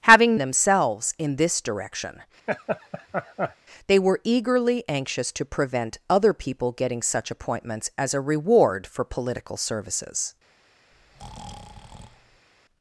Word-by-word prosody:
Having 230 Hz, 0 st, +11 dB
themselves 130 Hz, -, +3 dB
in 145 Hz, -4 st, -3 dB
this 165 Hz, +2 st, +2 dB
direction, -, -, -7 dB, 1.6 s
they 195 Hz, 0 st, +6 dB
were 190 Hz, 0 st, +2 dB
eagerly 245 Hz, 0 st, +2 dB
anxious 135 Hz, -4 st, -3 dB
to 150 Hz, -, -5 dB
prevent 125 Hz, -5 st, -4 dB
other 200 Hz, +2 st, +5 dB
people 130 Hz, -4 st, -5 dB
getting 120 Hz, -1 st, -4 dB
such -, -, 0 dB
appointments 110 Hz, -2 st, -6 dB
as 135 Hz, -1 st, -1 dB
a 140 Hz, -, -1 dB
reward 155 Hz, -, +3 dB
for -, -, -5 dB
political -, -, -7 dB
services. -, -, -3 dB
150 Hz, 105 wpm, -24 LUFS, -, 1.6 s, Having